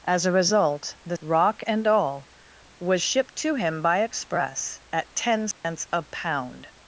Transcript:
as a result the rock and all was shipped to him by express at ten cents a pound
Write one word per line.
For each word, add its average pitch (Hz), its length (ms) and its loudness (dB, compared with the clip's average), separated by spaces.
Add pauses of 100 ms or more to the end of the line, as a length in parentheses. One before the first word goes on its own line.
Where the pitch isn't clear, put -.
as 175 200 2
a 185 60 4
result 180 640 2 (100)
the 170 140 -4
rock 165 440 2
and 220 240 0
all 147 400 2 (500)
was 180 220 2
shipped - 360 0
to 311 180 0
him 165 260 -2
by 170 220 2
express - 800 -4 (100)
at - 240 -4
ten 220 320 0
cents - 420 -6
a 170 120 -2
pound 131 680 -6 (200)